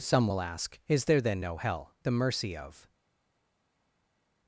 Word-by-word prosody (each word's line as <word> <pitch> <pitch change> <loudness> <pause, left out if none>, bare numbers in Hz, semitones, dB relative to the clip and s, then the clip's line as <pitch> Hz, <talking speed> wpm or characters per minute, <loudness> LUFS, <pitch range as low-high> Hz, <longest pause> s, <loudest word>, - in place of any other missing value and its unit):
Some 125 -2 +4
will 100 -2 0
ask: 85 -2 -5
is 145 -5 +3
there 155 -3 +6
then 105 -7 0
no 85 -3 -6
hell? - - -4
The 130 - 0
mercy 120 -6 0
of 70 -3 -14
110 Hz, 145 wpm, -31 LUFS, 90-130 Hz, -, there